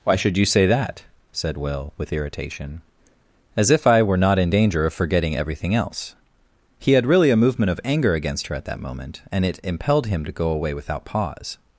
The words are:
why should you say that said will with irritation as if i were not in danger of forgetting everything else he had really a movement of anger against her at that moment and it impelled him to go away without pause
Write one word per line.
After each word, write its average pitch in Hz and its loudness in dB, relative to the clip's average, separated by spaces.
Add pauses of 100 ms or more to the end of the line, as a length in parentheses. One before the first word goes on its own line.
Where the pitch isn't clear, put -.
why 95 4
should 95 0
you 101 4
say 98 4
that - 0 (280)
said 78 -6
will 71 -6
with - -6
irritation 73 -8 (720)
as 107 2
if 151 4
i 113 6
were 98 2
not 95 4
in 87 2
danger 92 2
of 80 -2
forgetting 82 0
everything 76 -4
else - -6 (640)
he 135 2
had 123 4
really 160 4
a 117 4
movement 117 2
of 87 -2
anger 135 0
against 73 -4
her 73 -4
at 69 -8
that - -10
moment 65 -12
and 92 0
it 87 -4
impelled 117 -2
him 85 -2
to 73 -8
go 82 -2
away 78 -2
without 71 -8
pause - -6 (200)